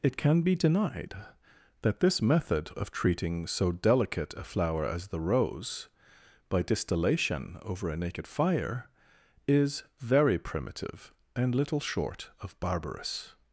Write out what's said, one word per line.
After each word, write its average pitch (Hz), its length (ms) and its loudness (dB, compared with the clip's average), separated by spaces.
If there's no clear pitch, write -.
It 135 140 2
can 160 240 4
be 180 140 4
denied 170 580 0
that 107 180 2
this 185 220 4
method 110 500 2
of - 200 -6
treating 85 560 0
so - 240 0
delicate 101 640 2
a - 80 -10
flower 82 420 -2
as 87 220 -6
the 85 120 -6
rose, 90 680 -2
by 92 140 2
distillation 85 1000 0
over 92 280 -4
a 78 80 -4
naked 85 300 -4
fire, 123 640 0
is 143 360 2
very 123 400 4
primitive - 760 -8
and 123 200 0
little 147 240 0
short - 520 -4
of - 180 -12
barbarous. - 760 -6